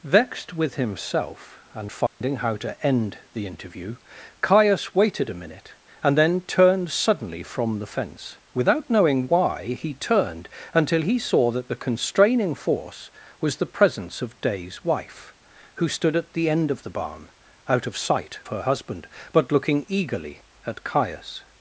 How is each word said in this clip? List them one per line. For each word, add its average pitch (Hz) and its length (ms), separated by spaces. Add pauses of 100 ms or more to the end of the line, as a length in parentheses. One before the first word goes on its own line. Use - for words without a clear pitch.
Vexed 185 520
with 160 200
himself, 107 840 (160)
and 104 160
finding - 460
how 113 220
to - 180 (100)
end 113 340 (120)
the 104 140
interview, 90 500 (460)
Caius 202 520
waited 185 360
a 87 100
minute, - 360 (280)
and 143 140
then 175 240
turned 185 500
suddenly 98 500
from 113 380
the 104 60
fence, - 540 (140)
without 180 360
knowing 151 360
why 110 420
he 127 260
turned 101 560 (240)
until 165 260
he 202 180
saw 135 340
that 127 180
the 131 80
constraining 196 800
force 78 560 (280)
was 151 180
the 170 120
presence 120 500
of 117 200
Day's 95 440
wife, - 520 (400)
who 165 120
stood 151 280
at - 180
the 165 160
end 156 220
of 120 100
the 101 80
barn, 78 400 (380)
out 127 180
of 120 100
sight - 520
her 98 160
husband, 110 440 (240)
but 131 200
looking 147 360
eagerly 120 540 (240)
at 113 160
Caius. - 640 (180)